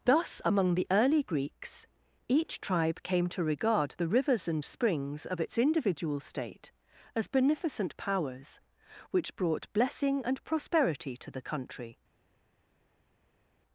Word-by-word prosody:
Thus 305 Hz, +7 st, +3 dB
among 195 Hz, -4 st, +3 dB
the 180 Hz, +1 st, 0 dB
early 255 Hz, +11 st, +5 dB
Greeks, 145 Hz, -, -5 dB, 0.4 s
each 300 Hz, +6 st, +2 dB
tribe 165 Hz, -3 st, 0 dB
came 180 Hz, -1 st, +1 dB
to 175 Hz, 0 st, -2 dB
regard 155 Hz, +2 st, +1 dB
the 170 Hz, -, -2 dB
rivers 245 Hz, -, +2 dB
and 155 Hz, -3 st, -1 dB
springs 150 Hz, -, -1 dB
of 185 Hz, -2 st, -4 dB
its 165 Hz, -, -3 dB
individual 200 Hz, -, +2 dB
state -, -, -7 dB, 0.5 s
as 225 Hz, -, +1 dB
beneficent 270 Hz, -, +1 dB
powers, 145 Hz, -9 st, -4 dB, 0.5 s
which 365 Hz, -4 st, 0 dB
brought 165 Hz, -4 st, -2 dB
blessing 275 Hz, +5 st, +1 dB
and 260 Hz, +2 st, -1 dB
prosperity 285 Hz, -, +1 dB
to -, -, -11 dB
the 130 Hz, -, -7 dB
country. 125 Hz, -4 st, -7 dB
185 Hz, 125 wpm, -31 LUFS, -, 0.5 s, early